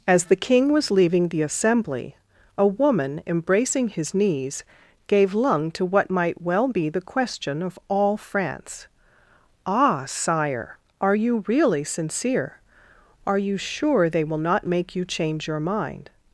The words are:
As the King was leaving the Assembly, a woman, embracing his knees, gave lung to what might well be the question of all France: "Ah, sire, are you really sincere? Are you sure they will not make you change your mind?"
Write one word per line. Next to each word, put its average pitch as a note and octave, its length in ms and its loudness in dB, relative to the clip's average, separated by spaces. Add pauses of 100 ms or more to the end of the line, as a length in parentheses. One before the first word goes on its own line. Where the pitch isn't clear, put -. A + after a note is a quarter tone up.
As F3+ 180 6
the F#3+ 100 6
King B3+ 360 4
was D4 200 2
leaving F3+ 380 4
the E3 140 -2
Assembly, D#3+ 720 0 (420)
a G3+ 80 4
woman, F#3+ 600 2
embracing G3 640 0
his - 240 -6
knees, D3+ 500 0 (440)
gave G3 260 4
lung F3+ 380 0
to - 120 -4
what F#3 260 -2
might F3 320 -2
well F#3 260 0
be F3+ 220 -2
the F3 120 -4
question E3+ 600 -6
of F3+ 160 -8 (100)
all G3+ 280 0
France: - 720 -8 (760)
"Ah, G3+ 400 2
sire, D3 720 -4 (240)
are G3 140 4
you A3 320 0
really A3 360 2
sincere? E3 760 -4 (680)
Are G3 120 0
you G3+ 200 -2
sure A3 520 0
they D#3+ 140 0
will D#3 140 -4
not E3+ 280 0
make F3 300 -2
you F3+ 80 -2
change D#3 440 -4
your D#3 120 -4
mind?" E3+ 500 -6 (240)